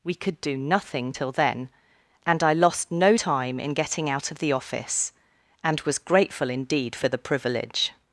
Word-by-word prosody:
We 180 - -3
could 175 -2 -5
do 145 -2 -3
nothing 140 -4 -1
till 135 -1 -5
then, 125 +1 +1 0.6
and 170 0 +3
I 155 -1 +6
lost 175 +2 +3
no 190 +6 +6
time 135 - 0
in 145 +2 -4
getting 155 0 -1
out 135 +1 -2
of 160 - -13
the 155 -3 0
office, 130 -1 -1 0.5
and 160 -2 +1
was 145 -2 -1
grateful 185 -7 +2
indeed 130 -2 -2
for 135 - +1
the 130 - -3
privilege. 125 -3 -1
145 Hz, 175 wpm, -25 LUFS, 130-165 Hz, 0.6 s, I